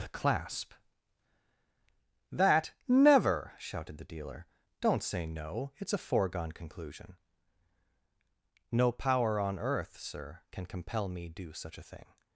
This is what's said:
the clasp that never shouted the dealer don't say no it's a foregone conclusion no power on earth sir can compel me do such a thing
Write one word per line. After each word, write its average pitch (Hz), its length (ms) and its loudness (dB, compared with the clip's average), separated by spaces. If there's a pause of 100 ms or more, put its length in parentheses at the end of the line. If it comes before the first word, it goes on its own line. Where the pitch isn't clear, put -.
the - 80 -10
clasp - 640 -2 (1600)
that 156 400 4 (160)
never 247 720 6
shouted 78 400 -8
the 80 40 -10
dealer 76 440 -8 (320)
don't 180 240 2
say 85 240 -4
no 80 500 -6
it's - 160 -4
a 208 60 -2
foregone 90 540 0
conclusion 80 640 -12 (1500)
no 123 200 4
power 120 480 0
on 98 200 0
earth 113 400 -4
sir 76 420 -10 (100)
can 92 140 -6
compel 98 420 -4
me 87 220 -6
do 82 240 -10
such - 240 -12
a 80 60 -16
thing - 220 -16 (300)